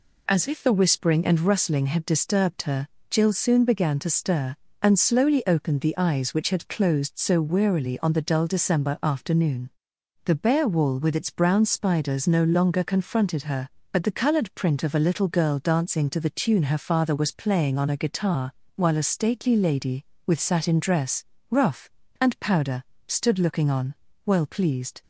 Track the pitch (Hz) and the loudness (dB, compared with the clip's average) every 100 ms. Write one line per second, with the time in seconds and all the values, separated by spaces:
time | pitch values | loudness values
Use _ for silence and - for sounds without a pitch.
0 | _ _ - 196 - 311 269 190 185 - | _ _ 0 0 0 -2 0 2 2 2
1 | 170 156 175 165 170 196 - 147 139 165 | 2 2 2 2 2 0 0 0 0 -2
2 | - 156 - 202 185 - - 135 139 - | 0 -2 0 0 0 -2 -4 -4 -6 -14
3 | - - 214 196 - 247 240 220 165 143 | -4 0 2 0 2 2 2 2 0 0
4 | 170 - - 165 131 135 - - 208 196 | -2 -4 -2 -2 -2 -8 -16 -2 2 2
5 | - 240 294 285 - 165 - 143 156 170 | 2 2 2 2 2 0 0 -2 -2 0
6 | 180 139 131 - - 180 - - 185 147 | 0 0 -2 -4 -2 -4 -6 0 2 2
7 | 143 - - 170 156 185 208 175 127 123 | -2 -6 0 0 2 0 2 0 -2 -2
8 | 165 160 151 160 165 185 - 160 143 143 | 0 0 0 0 0 -2 0 0 0 -2
9 | 160 135 - 165 165 123 123 _ _ _ | -2 -2 0 0 2 -2 -8 _ _ _
10 | _ _ - 156 220 285 277 165 143 131 | _ _ -2 0 2 2 2 2 0 0
11 | 156 156 - - 175 202 220 - 196 170 | 0 -2 -6 0 2 4 0 0 0 0
12 | 147 139 156 165 165 175 180 175 175 190 | 0 -2 0 2 2 2 2 0 -2 -2
13 | - 226 202 151 151 135 131 - - 180 | -2 -2 -2 -2 -4 -6 -6 -14 -4 -2
14 | 208 - 247 320 220 - 175 143 151 151 | -2 -2 0 0 -2 -2 -2 0 0 0
15 | 156 - 190 175 156 143 170 165 170 160 | 0 0 0 0 0 0 0 0 0 -2
16 | 143 170 156 - - 214 139 151 - 165 | -2 -2 -4 -4 0 0 2 -2 0 0
17 | 160 147 151 - 214 190 143 135 143 143 | 0 0 -2 -4 -2 0 0 0 -2 -2
18 | 151 - 202 147 131 - - - 175 156 | -4 -2 -2 -2 -4 -10 -16 -2 0 0
19 | 147 - 220 240 254 226 180 139 131 127 | -2 -2 -2 -2 0 2 2 0 -2 -6
20 | - - - 165 - 170 160 165 175 175 | -10 -10 -2 -2 0 -2 2 0 2 -2
21 | 131 - - - _ 254 220 - - - | -2 -8 -10 -20 _ 0 0 -2 -16 -20
22 | - _ 262 - - 180 135 127 - - | -20 _ -2 -2 0 0 0 -4 -8 -20
23 | - - 233 190 170 - 147 135 131 - | -8 -2 0 2 0 2 0 0 -4 -8
24 | - - - 190 151 - 180 127 123 - | -20 -10 -2 0 0 -2 -2 -2 -8 -12